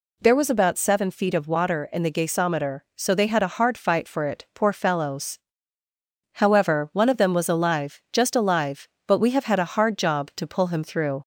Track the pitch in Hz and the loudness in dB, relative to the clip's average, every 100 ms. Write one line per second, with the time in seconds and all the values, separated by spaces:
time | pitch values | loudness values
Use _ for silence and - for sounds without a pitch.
0 | _ _ 226 262 294 214 185 - - 202 | _ _ 4 4 2 2 2 2 0 0
1 | 190 - 185 170 151 165 180 160 147 175 | 0 -2 -2 -2 -2 -2 0 -2 -4 -2
2 | 165 160 160 - 180 160 143 135 _ - | -2 -2 -2 -2 -2 -2 -4 -6 _ -8
3 | - 185 214 220 185 - 240 233 - 165 | -2 0 2 0 -2 0 -2 0 -2 -2
4 | - - 147 123 - - 208 190 190 175 | -4 -6 -6 -6 -14 -2 -2 0 -2 0
5 | 151 139 - - _ _ _ _ _ _ | -4 -6 -10 -12 _ _ _ _ _ _
6 | _ _ _ - 202 208 190 151 147 190 | _ _ _ 0 4 4 4 0 -2 0
7 | 233 254 190 175 170 165 170 160 143 - | 0 2 2 2 0 0 0 -2 -4 -12
8 | _ - 247 254 202 170 143 143 - _ | _ -2 0 0 0 0 -2 -8 -16 _
9 | - 196 233 262 262 190 170 - 220 202 | 0 2 4 0 0 -2 0 0 0 0
10 | 175 147 143 - 156 - 180 170 156 165 | -2 -2 -6 -10 -8 -2 -2 -2 -4 -4
11 | 151 139 | -2 -4